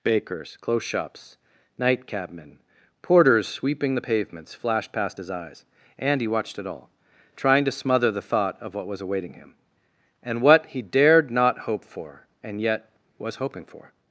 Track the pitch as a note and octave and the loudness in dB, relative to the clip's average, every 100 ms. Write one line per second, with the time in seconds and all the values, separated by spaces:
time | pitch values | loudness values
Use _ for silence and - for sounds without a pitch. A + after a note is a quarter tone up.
0 | B2+ A2+ - F2 D2+ - - A#2 - G2+ | 2 0 0 -10 -10 -10 -2 -2 -2 -4
1 | D#2+ - - _ _ _ _ - B2+ B2+ | -6 -12 -20 _ _ _ _ -2 0 0
2 | - G#2 E2+ E2+ D2 D2 _ _ _ _ | -4 -10 -8 -14 -18 -20 _ _ _ _
3 | - F3 C#3+ A2+ G2 - C3+ C#3+ C#3+ B2+ | 4 6 8 6 2 -4 -4 -2 -2 -4
4 | B2+ A2+ G2 E2 D#2 - A#2 A2 - A2+ | -2 -2 -2 -10 -16 -8 -2 -2 -2 -4
5 | G2 - F2+ F#2 D#2+ D2 _ _ _ - | -4 -6 -8 -8 -10 -18 _ _ _ -6
6 | C3+ C#3+ A2+ A2 G#2 - F#2+ D2 - _ | -4 -2 0 -2 -4 -10 -10 -10 -16 _
7 | _ _ _ - C3+ C3+ C#3 - C3+ B2+ | _ _ _ -4 2 2 2 -2 0 2
8 | A#2 G2+ - A2+ G2 - A2 G2+ F#2+ G2 | 2 0 -2 -2 -2 -4 -10 -8 -8 -8
9 | F#2+ G2 F2 C#2 D2 _ _ _ _ _ | -4 -4 -6 -14 -20 _ _ _ _ _
10 | _ _ B2 A#2 C3 D#3+ - C3 G2 B2+ | _ _ -8 2 6 6 4 -10 -2 4
11 | D3 E3 C#3+ A#2+ B2 B2 - G#2 - - | 6 6 4 2 2 0 -6 -6 -6 -12
12 | D#2 C#2+ _ _ A2+ G#2 A2 A2 _ _ | -12 -16 _ _ -10 -4 -2 -4 _ _
13 | _ _ A2+ A2 B2+ F#2+ D#2 - - _ | _ _ -10 -6 -8 -8 -16 -20 -20 _
14 | _ | _